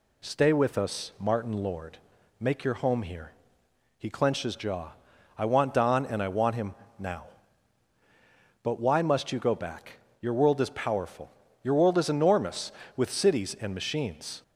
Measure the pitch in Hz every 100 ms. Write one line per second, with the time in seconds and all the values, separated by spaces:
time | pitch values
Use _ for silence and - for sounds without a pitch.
0 | _ _ - - 147 151 135 - 98 -
1 | - - 101 117 117 104 98 85 80 -
2 | _ _ _ _ 120 143 135 120 131 123
3 | 90 87 78 _ _ _ _ _ _ _
4 | 110 - 139 135 120 - 107 90 80 -
5 | _ _ _ - 110 131 135 127 117 127
6 | 135 107 98 95 117 113 101 92 - -
7 | 95 85 - - _ _ _ _ _ _
8 | _ _ _ _ _ _ 117 113 120 151
9 | 165 139 - 127 120 104 82 80 - -
10 | _ _ 117 120 147 135 127 - 127 104
11 | 87 - 76 _ _ _ 127 143 180 175
12 | 156 147 160 202 95 - - - - -
13 | 120 - 208 143 95 - 104 92 - 151
14 | 120 76 - - _